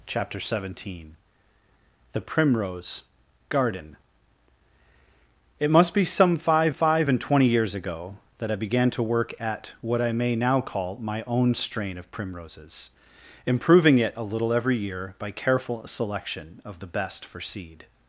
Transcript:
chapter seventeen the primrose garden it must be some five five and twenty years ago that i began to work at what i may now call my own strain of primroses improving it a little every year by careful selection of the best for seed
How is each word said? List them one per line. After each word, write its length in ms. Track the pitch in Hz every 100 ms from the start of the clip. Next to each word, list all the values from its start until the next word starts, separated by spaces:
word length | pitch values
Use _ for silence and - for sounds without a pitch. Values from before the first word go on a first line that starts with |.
| -
chapter 340 | 113 101 98
seventeen 720 | - 107 95 95 101 87 78 80 _ _ _ _ _ _ _ _ _
the 80 | 110
primrose 840 | - - 156 113 98 90 - - _ _ _ _ _
garden 480 | 139 127 92 78 - _ _ _ _ _ _ _ _ _ _ _ _ _ _ _ _
it 140 | 147
must 220 | 156 180
be 100 | 208
some 320 | 180 - 185
five 400 | 165 - 160 160
five 400 | - 160 160 139
and 100 | 123
twenty 280 | - 143 131
years 260 | 117 107
ago 440 | 95 92 82 90 98 _ _
that 140 | 107
i 40 |
began 360 | 104 104 123 123
to 120 | 120
work 300 | 113 117 113 -
at 300 | 113 107 - -
what 220 | 113 120
i 100 | 120
may 220 | 117 123
now 260 | 117 123 135
call 380 | 123 101 90 113
my 220 | 107 110 117
own 280 | 123 123
strain 420 | 120 - 113 98 90
of 140 | -
primroses 800 | - 98 87 82 - 78 - - _ _ - - - -
improving 500 | 123 - 175 156 127
it 160 | 110 -
a 60 |
little 300 | 107 110 113
every 240 | 120 123 123
year 380 | 101 92 95 -
by 140 | 104
careful 560 | - - 131 - 117 -
selection 760 | - 107 101 - - 80 85
of 160 | - 90
the 80 | 92
best 380 | 104 95 -
for 160 | - 90
seed 440 | - 107 85 80 - _